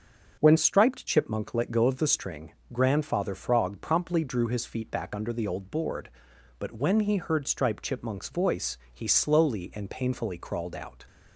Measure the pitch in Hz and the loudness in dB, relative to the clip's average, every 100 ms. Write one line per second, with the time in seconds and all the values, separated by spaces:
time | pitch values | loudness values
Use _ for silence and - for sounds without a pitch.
0 | - - - - 151 160 - 196 240 - | -20 -20 -20 4 6 6 6 4 4 2
1 | - 160 - 110 104 117 - 117 123 131 | 0 0 2 -4 -2 -2 0 2 2 2
2 | 156 - 95 78 82 - _ 117 131 147 | -2 0 -4 -8 -14 -18 _ 0 2 2
3 | 147 110 98 92 - 120 95 101 - 165 | 2 -2 -2 -6 2 2 2 -4 0 0
4 | 170 175 143 123 113 120 - 117 110 - | 2 -2 0 0 0 -2 -4 -6 -4 -6
5 | 87 104 107 117 107 92 95 156 151 76 | -4 -4 -4 -2 -2 -4 -4 -4 -4 -6
6 | - - - - - _ 101 107 147 214 | -10 -20 -20 -20 -20 _ -8 -2 2 2
7 | 208 208 - 160 143 - 127 104 - 127 | 2 -2 0 -2 -2 0 0 0 -4 -4
8 | 120 101 - 175 190 90 - - - - | -4 -6 -6 -2 0 0 -6 -10 -18 -8
9 | 110 - - 151 160 107 87 107 98 - | 0 0 4 4 4 0 -6 -6 -8 -2
10 | 127 127 110 87 - 92 85 87 - - | -2 -2 -4 -4 -6 -4 -4 -8 -10 -14
11 | - - - | -20 -20 -20